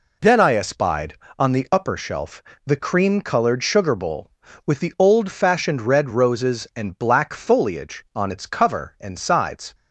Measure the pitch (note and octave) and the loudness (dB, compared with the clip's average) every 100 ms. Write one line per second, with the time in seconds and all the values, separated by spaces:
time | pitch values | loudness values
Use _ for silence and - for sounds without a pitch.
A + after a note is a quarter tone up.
0 | _ _ G#3 A#3+ F3 A2 F#2+ - F#2 D2+ | _ _ 4 6 4 2 -2 -2 -2 0
1 | D#2 - - - C3+ C3 C3+ F#3+ - F2+ | -6 -12 -20 -2 0 0 0 -2 -2 -8
2 | - D2+ D2+ - - - - C#3+ - F3+ | -6 -8 -8 -12 -20 -18 -4 -2 0 0
3 | G3 G3+ - B2+ A#2 B2 - G#3 E3 G#2 | 2 0 -2 0 0 0 0 0 0 -2
4 | F2 D#2 - _ - - - C#3+ E3+ - | -4 -8 -12 _ -20 -10 -4 -2 -4 2
5 | F#3+ A3 G3 - F#3 F3 - C#3 A2 C#3 | 4 4 0 0 0 0 -2 -4 2 2
6 | C#3+ A2+ B2 A#2+ B2+ A#2+ - - G2+ F2+ | 2 2 2 2 -2 -4 -10 -10 -10 -4
7 | A#2+ B2+ D3+ - - B3 B2 D#2+ C#2 - | 2 2 2 -8 0 2 2 -6 -12 -16
8 | _ A2+ G2 F2+ - - G3+ G2+ C#2+ _ | _ -6 -6 -6 -10 -2 0 -2 -10 _
9 | G#2 F#2 - E3+ F2+ - - _ _ | -14 -10 -2 0 0 -8 -18 _ _